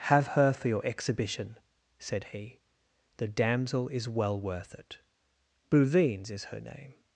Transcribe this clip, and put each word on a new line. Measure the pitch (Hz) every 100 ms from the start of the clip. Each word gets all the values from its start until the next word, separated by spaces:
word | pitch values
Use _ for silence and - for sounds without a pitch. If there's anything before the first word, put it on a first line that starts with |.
"Have | - 143 139
her | 147 139
for | 131 123
your | 107
exhibition," | - 113 - 113 104 - 104 113 _ _ _ _
said | - 104
he. | - 104 107 - _ _ _ _ _ -
"The | 110
damsel | 104 113 123 127 131 127
is | 127 117
well | 113 104 101
worth | 98 90 87
it. | - - - _ _ _ _ _ _ _
Bouvines | 151 135 175 156 98 101
is | 101
her | - 107
name." | 113 - 135 - _